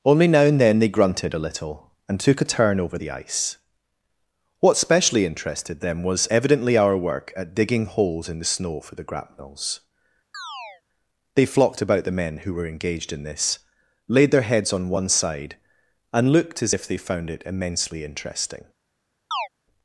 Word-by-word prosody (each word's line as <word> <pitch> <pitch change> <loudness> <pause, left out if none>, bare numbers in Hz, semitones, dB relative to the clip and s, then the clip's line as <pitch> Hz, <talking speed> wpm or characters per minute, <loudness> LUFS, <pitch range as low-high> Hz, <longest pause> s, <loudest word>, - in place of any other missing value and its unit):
Only 145 +6 +6
now 155 -4 +6
and 145 0 +5
then 110 -3 +6
they 110 0 +4
grunted 95 -2 +1
a - - -3
little 80 -1 -9 0.2
and 100 -1 -3
took 140 +7 +3
a - - +2
turn 105 -5 +2
over 85 -2 -4
the - - -8
ice. - - -3 1.0
What - - +6
specially 165 - +4
interested 80 -4 -7
them 85 -1 -4
was 90 +2 +1
evidently 120 +1 +3
our 100 -2 +4
work 90 -2 -5
at 95 -4 -10
digging 110 0 0
holes 90 -6 -2
in 85 - -8
the 85 - -10
snow 85 -4 -2
for - - -19
the - - -12
grapnels. 70 0 -8 1.5
They - - +5
flocked - - +2
about - - +1
the - - -3
men 80 -4 -5
who 95 -2 -7
were 85 -1 -5
engaged 85 +1 -6
in 75 -3 -9
this, 75 0 -1 0.5
laid 135 +5 +5
their 140 -3 +6
heads 110 -6 0
on 90 -2 -3
one 95 0 -3
side, 80 -6 +1 0.6
and 120 +3 +3
looked 165 -2 +2
as 115 - +2
if 100 - -2
they 90 - -4
found 85 -3 -6
it 80 - -11
immensely 85 -3 -4
interesting. 75 -1 -7
95 Hz, 170 wpm, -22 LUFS, 85-115 Hz, 1.5 s, Only